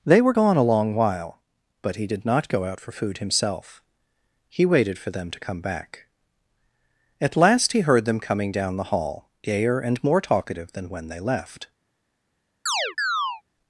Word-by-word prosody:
They - - +8
were 255 +2 +5
gone 215 -5 +4
a 130 - +6
long 110 -2 +2
while, 95 -7 -1 0.4
but - - -4
he 105 -2 -5
did 100 -1 -6
not 125 +7 +1
go 95 - -1
out 95 0 -7
for 120 - -15
food 100 -6 -6
himself; 100 -2 -2 0.7
he 180 - +2
waited 115 - +3
for - - -8
them 90 -2 -8
to - - -9
come 90 -4 -8
back. - - -8 1.1
At 140 +1 -1
last 235 +11 +6
he 230 - +3
heard 125 - +4
them 115 -1 -1
coming 100 -1 -3
down 95 -2 -3
the 95 -2 -4
hall, - - -4
gayer 115 +5 0
and 120 0 -2
more 170 +7 +4
talkative 85 - -2
than 95 -3 -11
when 85 -4 -11
they 85 +1 -11
left. 130 +8 -5
110 Hz, 170 wpm, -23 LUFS, 95-140 Hz, 1.1 s, They